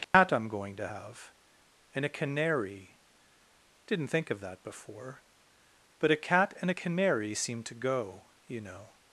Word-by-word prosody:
Cat 185 0 +8
I'm 110 -2 +1
going 100 -2 -7
to 110 - -5
have, - - -12 0.6
and 135 +1 -1
a 145 - 0
canary! 140 - -2 0.9
Didn't 140 -5 -1
think 160 0 0
of 100 - -3
that 95 -1 -12
before, - - -14 0.7
but 155 - +4
a 155 - +7
cat 180 +5 +4
and 185 -1 +1
a - - +4
canary 175 - +1
seem 115 +1 -2
to 120 - -10
go, 115 -6 -3 0.2
you 120 -3 -8
know. 95 -4 -15
125 Hz, 160 wpm, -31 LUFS, 105-160 Hz, 0.9 s, Cat